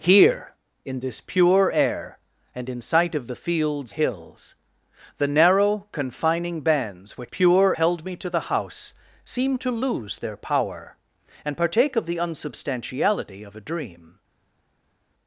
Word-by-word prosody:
"Here, 205 - +6 0.3
in 130 -1 -6
this 130 -2 +1
pure 185 +2 +4
air, - - -1 0.4
and 125 0 -7
in 125 -1 -6
sight 170 +7 +3
of 145 -6 -4
the 125 - -6
fields 150 -6 -2
hills, 115 - -3 0.6
the 145 - 0
narrow, 195 +7 +4
confining 165 +4 -2
bands 110 - -1
which 125 -2 -11
pure 185 +6 +4
held 165 0 0
me 185 -1 -6
to 180 - -5
the 170 -1 -2
house - - -1 0.3
seem 260 +1 +2
to 250 0 -2
lose 235 - -2
their - - -6
power - - -3 0.5
and 150 +1 -4
partake 230 - +2
of 225 - 0
the 170 0 -3
unsubstantiality 140 - -1
of 100 0 -16
a 110 - -12
dream. 95 - -9
160 Hz, 140 wpm, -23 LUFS, 130-185 Hz, 0.6 s, Here